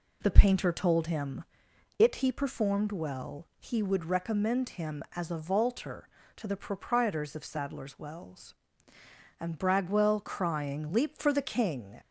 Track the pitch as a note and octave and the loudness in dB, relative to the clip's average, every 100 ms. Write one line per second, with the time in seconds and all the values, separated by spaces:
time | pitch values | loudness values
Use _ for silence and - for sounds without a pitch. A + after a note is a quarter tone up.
0 | _ _ G3 - G3+ F#3+ F3+ E3+ F#3 E3 | _ _ 10 12 12 4 0 0 2 2
1 | D#3+ D#3+ C#3 C3 - _ _ _ _ - | 0 -4 -6 -8 -14 _ _ _ _ 2
2 | A#3+ - C4 - C#4 - G3+ G3+ G#3 G3 | 2 4 -4 -2 -6 -2 -2 0 -2 -4
3 | D#3 C3 C#3 C#3+ - _ - A#3 G3+ F#3+ | -6 -6 -8 -12 -16 _ -6 -4 -2 -2
4 | D#3+ F3+ G3+ G#3 G#3+ B3 B3+ - D#3+ D3 | -2 -4 -2 -4 -2 -2 -4 -8 -8 -8
5 | - F3 E3 E3 D#3 G3 A#3+ - - F#2 | -10 -10 -6 -8 -2 -2 -2 -4 -12 -14
6 | - _ - - F#3+ G3 - G3 - B3 | -16 _ -20 -14 -10 -8 -8 -10 -2 -2
7 | A#3 D#3 D3 D3+ - - C#3+ D3+ C#3 - | 0 -4 -8 -10 -10 -8 -8 -10 -14 -14
8 | D3+ E3 F3+ F3+ - _ _ _ - - | -14 -14 -16 -20 -20 _ _ _ -20 -20
9 | - - - _ E3+ D#3+ F#3 F#3+ F3+ G#3 | -20 -20 -20 _ -8 -2 0 0 0 0
10 | G#3 G#3+ - - F3 D3+ D3 C#3+ D3+ G3 | 2 0 -6 -4 -2 -2 -4 -6 -2 -2
11 | D4 - D4 C#4+ C#4 A3+ G#3 C3+ G2+ C3+ | -2 -2 -2 -2 -4 -2 -2 -4 -12 -18
12 | _ | _